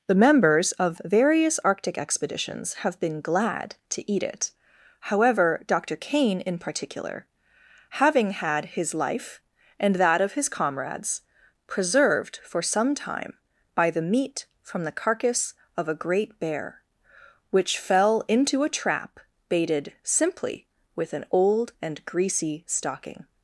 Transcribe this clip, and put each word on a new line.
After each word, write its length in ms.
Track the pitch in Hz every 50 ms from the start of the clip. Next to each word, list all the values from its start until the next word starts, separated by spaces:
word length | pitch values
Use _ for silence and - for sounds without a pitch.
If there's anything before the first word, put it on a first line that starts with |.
| _
The 80 | - 190
members 560 | 190 220 277 302 269 196 156 151 160 185 - -
of 280 | - 185 175 165 - -
various 540 | 170 202 220 262 294 320 320 320 320 311 - -
arctic 340 | 196 196 - - 185 -
expeditions 760 | - 147 - - - 151 139 - - - - - - - - -
have 240 | - - 196 180 _
been 220 | 185 165 156 156
glad 540 | - - 165 185 214 208 - - - - - _ _ _
to 200 | - - - -
eat 120 | 202 190 -
it, 280 | - - _ - - _ _ _ _ _ _ _ _ _ _
however, 600 | - - 208 202 226 254 247 208 175 165 156 - -
Doctor 280 | - 175 170 - - 156
Kane 460 | - - - - 294 277 220 190 180
in 160 | - 185 175
particular, 720 | 170 - 170 - - - - - - - - - - - _ _ _ _ _ _ _ _ _ - _ _ _
having 400 | - - 262 311 302 269 220 190
had 360 | 196 - 185 160 151 151 151
his 260 | - - - 165 147 -
life 460 | 160 147 139 - 254 - - - - _ _ _ _ _ _ _ _
and 180 | 202 202 196
that 260 | 180 185 165 165 175
of 120 | 196 196 -
his 160 | 294 277 -
comrades 720 | - - 165 143 135 135 131 139 - - - - - - _ _ _ _ _ _ _ _ _
preserved 720 | _ - - 185 175 202 269 294 220 151 - - - - - -
for 180 | - - 170
some 320 | 165 - - 208 233 269 285
time 420 | - - - - - - - - _ _ _ _ _ _ _ _
by 160 | - 170 170
the 140 | 165 170 160
meat 420 | 170 208 262 277 254 _ - - _ _ _
from 220 | _ - - 190 165
the 80 | 151
carcass 640 | - - - 220 220 220 - 240 240 - - - - _ _ _ _
of 120 | - 165 156
a 60 | 160
great 440 | 151 - 160 180 202 220 - - _
bear, 420 | - 160 156 135 - - - - _ _ _ _ _ _ _ - - - _ _ _ _
which 280 | - 190 185 - - -
fell 440 | - - 190 185 196 214 220 220 -
into 360 | - 214 240 277 - - 269 285
a 60 | 302
trap 500 | - - - 196 151 143 - - _ - - _ _ _ _ _
baited 440 | 185 170 165 165 156 147 143 - _ _ _
simply 640 | - - - 311 359 370 - - - 110 - _ _ _ _ _ _ _
with 180 | - 165 - -
an 120 | 143 - _
old 420 | - 185 185 202 214 226 240 - _ _
and 240 | - 160 151 - _
greasy 580 | - - 175 190 190 - - 170 156 151 156 _
stocking. 580 | - - - - 147 131 - - - - - 160 _ _ _